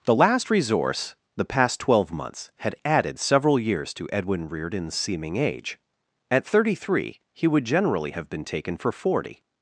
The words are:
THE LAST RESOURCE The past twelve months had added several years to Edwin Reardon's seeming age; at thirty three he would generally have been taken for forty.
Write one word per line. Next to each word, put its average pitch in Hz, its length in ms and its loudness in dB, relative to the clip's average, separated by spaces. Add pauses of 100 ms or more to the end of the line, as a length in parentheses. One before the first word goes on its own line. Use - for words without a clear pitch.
THE 113 100 6
LAST 202 360 4
RESOURCE 110 640 0 (220)
The 98 80 -2
past - 380 0
twelve 107 280 4
months - 500 -10
had 107 140 -4 (120)
added 143 340 0
several 139 400 2
years 101 360 -2
to 87 180 -8
Edwin 90 340 -2
Reardon's 82 480 -6
seeming 82 400 -4
age; 95 420 -4 (540)
at 131 140 2
thirty 214 280 2
three 101 460 -4 (140)
he - 140 0
would 147 180 2
generally 113 460 0
have 78 200 -8
been 78 160 -6
taken 85 320 -4
for 120 140 -2
forty. - 500 -2 (200)